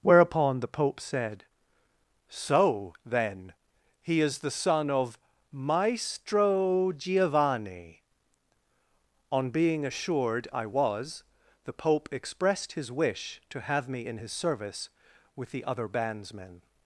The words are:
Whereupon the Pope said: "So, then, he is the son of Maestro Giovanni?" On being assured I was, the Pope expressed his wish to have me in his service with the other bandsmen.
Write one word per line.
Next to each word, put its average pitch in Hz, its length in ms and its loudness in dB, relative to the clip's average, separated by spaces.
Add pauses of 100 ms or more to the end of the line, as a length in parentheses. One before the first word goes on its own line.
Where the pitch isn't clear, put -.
Whereupon 165 580 8
the - 80 -4
Pope 139 320 0
said: 110 460 -6 (800)
"So, 123 680 2 (120)
then, 104 480 -2 (480)
he 165 200 0
is 147 180 0
the 147 120 -4
son 156 380 0
of 131 300 0 (320)
Maestro 190 1400 0
Giovanni?" 139 1120 0 (1300)
On 131 180 0
being 156 360 0
assured 127 680 -2
I 120 140 -4
was, 117 580 -2 (420)
the 127 80 -12
Pope 156 380 0
expressed - 640 -2
his 127 180 -8
wish 127 580 -2
to 143 120 -10
have 143 260 -4
me 123 200 -8
in 113 120 -8
his 113 180 -10
service 107 560 -6 (460)
with 127 160 -10
the 127 140 -6
other 120 240 -4
bandsmen. 104 720 -6 (240)